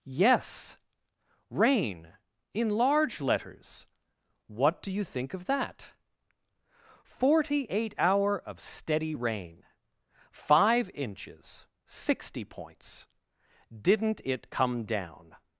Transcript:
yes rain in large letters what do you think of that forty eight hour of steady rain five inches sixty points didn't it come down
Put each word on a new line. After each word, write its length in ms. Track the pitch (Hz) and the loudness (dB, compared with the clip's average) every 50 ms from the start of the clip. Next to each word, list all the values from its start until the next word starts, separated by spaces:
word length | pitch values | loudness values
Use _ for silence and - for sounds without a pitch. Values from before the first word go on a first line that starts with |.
| _ | _
yes 720 | 139 127 139 185 240 254 - - - - - - - - _ _ _ _ _ _ _ _ _ _ _ _ _ _ _ | -8 0 4 4 6 4 4 0 -8 -16 -16 -16 -18 -20 _ _ _ _ _ _ _ _ _ _ _ _ _ _ _
rain 640 | 117 143 214 262 277 226 156 107 92 82 82 80 - _ _ _ _ _ _ _ _ | 0 2 4 4 4 2 0 -2 -4 -8 -14 -18 -20 _ _ _ _ _ _ _ _
in 160 | 208 233 214 | -2 0 0
large 520 | 208 214 240 269 294 302 311 240 - - | 2 2 2 2 4 2 2 0 -2 -4
letters 640 | 143 131 110 98 - 95 - 82 - - - - - _ _ _ _ _ _ _ _ _ _ _ _ | 2 2 2 2 0 -8 -16 -16 -20 -20 -20 -20 -20 _ _ _ _ _ _ _ _ _ _ _ _
what 340 | - 107 107 131 151 175 - | -14 -2 2 2 2 2 0
do 100 | - 196 | -8 -6
you 120 | 190 202 202 | -4 -4 -6
think 300 | - - 127 127 135 - | -4 -4 -6 -6 -4 -8
of 120 | 180 180 | -8 -2
that 480 | - 277 277 214 - - - - - _ _ _ _ _ _ _ _ _ _ _ _ _ _ _ _ _ _ _ - - _ _ | -2 -2 -2 -2 -6 -8 -16 -20 -20 _ _ _ _ _ _ _ _ _ _ _ _ _ _ _ _ _ _ _ -20 -20 _ _
forty 640 | _ - - 254 269 311 320 294 - 294 294 262 - | _ -4 2 4 4 4 4 4 2 -2 -2 -2 -2
eight 240 | - 208 - - - | -2 -2 -2 -2 -2
hour 420 | - 156 180 196 202 196 202 202 175 | 0 2 2 4 2 2 0 0 -2
of 200 | - 110 95 - | -4 -10 -12 -12
steady 540 | - - - - - - 151 156 160 160 | -14 -16 -16 -12 -2 -2 0 0 0 -2
rain 520 | 156 123 120 117 113 104 90 82 82 82 - _ _ _ _ _ _ _ _ _ _ _ _ _ | -4 -2 -2 -2 -2 -2 -6 -10 -14 -20 -20 _ _ _ _ _ _ _ _ _ _ _ _ _
five 580 | _ - - - 147 160 190 220 233 240 226 180 - | _ -20 2 4 6 6 6 4 4 2 0 -2 -6
inches 720 | 139 139 110 98 - - - 78 78 - - - - - _ _ _ _ | -6 -6 -6 -6 -10 -12 -14 -14 -16 -16 -16 -16 -16 -18 _ _ _ _
sixty 580 | - - - - - - - - - - 131 104 | -18 -16 -6 -2 -2 -2 -2 -4 -10 -8 -8 -8
points 640 | _ - - 82 80 82 _ - - - - - _ _ _ _ _ _ _ _ _ _ _ _ _ 113 | _ -10 -12 -12 -12 -14 _ -20 -18 -18 -20 -20 _ _ _ _ _ _ _ _ _ _ _ _ _ -20
didn't 460 | 107 104 170 214 196 220 220 214 - - | 0 4 4 4 4 2 -2 -2 -2 -2
it 280 | 135 131 123 - _ | -4 -4 -4 -6 _
come 340 | - - 131 123 123 120 110 | 0 0 2 2 2 -2 -2
down 520 | 101 113 101 90 82 - - 85 82 - - _ _ _ | -2 -2 -2 -2 -6 -12 -18 -20 -20 -20 -20 _ _ _